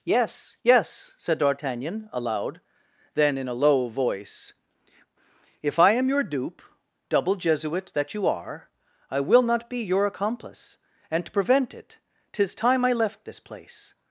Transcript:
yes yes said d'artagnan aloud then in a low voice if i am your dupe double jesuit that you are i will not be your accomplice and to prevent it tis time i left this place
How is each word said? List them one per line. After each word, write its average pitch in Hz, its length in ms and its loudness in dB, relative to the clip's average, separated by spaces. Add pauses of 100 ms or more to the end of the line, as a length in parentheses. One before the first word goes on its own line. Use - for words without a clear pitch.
yes 208 600 -2
yes - 560 2
said 160 180 -2
d'artagnan 143 720 -2
aloud 120 480 -4 (540)
then 147 240 2
in 131 100 -6
a 123 60 -4
low 131 340 4
voice 110 680 -2 (1080)
if 143 160 -2
i 180 140 8
am 254 180 0
your 277 140 0
dupe 147 400 -6 (460)
double 156 260 2
jesuit 165 580 -2
that 143 220 -2
you 208 100 -2
are 117 460 -4 (400)
i 135 80 -2
will 202 240 4
not 233 260 -2
be 247 140 -6
your 190 240 2
accomplice 202 720 -8 (320)
and 170 140 -2
to - 60 -16
prevent 240 420 2
it - 260 -16 (320)
tis 202 240 -2
time 254 280 2
i 254 100 2
left 226 320 -2
this 110 140 -10
place - 540 -12 (160)